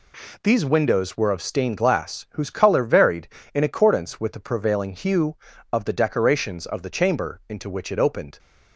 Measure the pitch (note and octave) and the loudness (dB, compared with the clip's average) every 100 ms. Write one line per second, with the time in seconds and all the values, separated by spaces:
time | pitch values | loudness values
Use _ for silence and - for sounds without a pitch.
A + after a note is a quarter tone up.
0 | _ - - - G#3 A#3+ C#3+ D#3 C#3+ G2+ | _ -20 -20 -4 2 2 4 2 4 2
1 | F#2+ - G#2+ F#2+ - C#3+ B2+ G#2 B2 F#2+ | 0 -2 -2 -2 -2 -2 -2 0 2 2
2 | D#2 - - - D3 - G#3+ D#3 A#2 E3+ | -2 -16 -12 -8 -8 4 4 4 4 4
3 | C#3 E2+ - - - C#3+ D3 - G#3+ A#2+ | 4 2 -10 -20 -6 -2 -2 2 2 2
4 | E2+ - A2 G#2+ - A#2 G#2+ G#2 G2 F#2 | -4 -6 -8 -8 -6 -2 0 0 -4 -6
5 | F#3+ F#3+ D3+ - - - _ A#2 G#2+ F#2+ | -2 0 -2 -6 -20 -20 _ -4 -2 0
6 | A2+ A#2+ A#2 C#3+ - F2 - G2+ F2+ - | 0 2 2 2 -2 -8 -8 -8 -8 -2
7 | F#3+ C#3+ E2 - - G#2+ G#2 F#2 - F#2+ | 0 0 -4 -8 -12 -10 -8 -8 -6 0
8 | C#3 G#2 D2 - _ _ _ | 0 -2 -12 -18 _ _ _